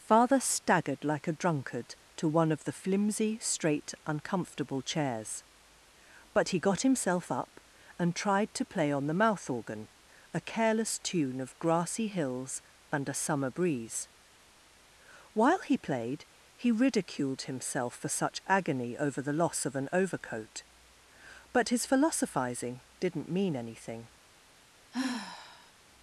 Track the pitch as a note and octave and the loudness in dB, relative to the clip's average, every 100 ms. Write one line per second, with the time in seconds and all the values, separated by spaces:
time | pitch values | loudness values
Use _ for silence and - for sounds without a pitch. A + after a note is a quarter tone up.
0 | - A3 B3 C4+ - - - F3+ D3+ C3+ | 8 6 8 4 4 0 4 4 2 -2
1 | D3 D3 - D#3 F#3 D3+ B2 B2+ - - | 0 0 -2 0 0 0 -2 -8 -8 -16
2 | - - D#3+ D#3+ D#3+ D#3 - - F#3 G3 | -18 -4 2 4 4 2 -2 -6 -2 0
3 | G#3 G3+ A3 A3 - - D#3+ D3+ - - | 0 0 -2 -2 -4 0 0 0 -4 -10
4 | - D3+ - F#3+ D3+ - C#3+ C3+ - E3+ | -6 -6 -2 -4 -4 -6 -4 -4 -4 -2
5 | C#3+ A2+ G#2+ - - - - - - - | -2 -4 -6 -12 -14 -20 -20 -20 -20 -20
6 | - - - G#3+ F3 F#3 G3 F#3 C4 C4 | -20 -20 -2 0 2 2 2 4 4 4
7 | G3 F3+ - B2+ - - - - - - | 2 0 0 -4 -4 -12 -20 -20 -20 -2
8 | F3 E3+ G#3 G3 G#3+ - C4 F#3+ D3 C#3+ | 0 0 2 2 2 -4 -4 0 2 2
9 | C#3+ E3+ A3+ F#3 - B2 G#2+ G#2+ A2 - | 0 2 2 2 -4 -6 -6 -10 -10 -18
10 | - - - E3 - - A3+ A3 A3 - | -20 -20 -8 -8 -4 0 2 2 -2 -4
11 | - F3+ C3+ B2+ B2+ - E3 E3 E3+ - | -2 0 0 -2 -8 -2 2 2 0 -4
12 | A3 G3 C#3 B2+ C3 - - - - D3 | -4 -2 -2 -4 -6 -10 -12 -20 -4 -4
13 | C#3 C3+ - D3 C3+ C#3 F3+ B2+ A2+ - | -2 -4 -2 0 -2 0 0 0 -4 -8
14 | - - - - - - - - - - | -10 -16 -20 -20 -20 -20 -20 -20 -20 -20
15 | - - - G#3+ A#3+ F4+ - C#4 - C3 | -20 -20 -4 4 4 4 2 0 0 -2
16 | A#2 D3 - - - - A#3+ A3 C4 G#3+ | -2 -6 -10 -20 -20 -2 0 4 4 2
17 | - - C#3 C3 - C3 - D3 A#2+ - | -2 -4 -2 -2 -6 -6 -4 -4 -4 -4
18 | D3+ - D#3 - - F#3+ F3+ C3+ A#2+ A#2+ | -6 -2 -2 -4 0 0 2 -2 -2 -2
19 | D3 C#3 C3+ D3 E3+ - D3 C3 C3+ F3+ | -2 -2 -2 0 0 0 -4 -4 0 0
20 | F#3+ D3 - A#2 G#2+ - - - - - | 0 -4 -8 -8 -8 -14 -18 -20 -20 -20
21 | - - - - - B3+ A3+ B3 - C4+ | -20 -20 -20 -20 0 0 2 0 2 4
22 | D#4 - B3+ D3 B2 B2 A#2+ B2+ - - | 4 2 -2 0 -2 -4 -6 -8 -16 -4
23 | F#3 D#3+ - F3 G3 C3+ A#2 A2+ - A2+ | -2 -2 -2 0 0 -2 -6 -10 -12 -12
24 | A2+ - - - - - - - - B3 | -12 -20 -20 -20 -20 -20 -20 -20 -10 -4
25 | C4 A3+ F#3 - - - - - - - | -4 -4 -8 -14 -18 -20 -20 -20 -20 -20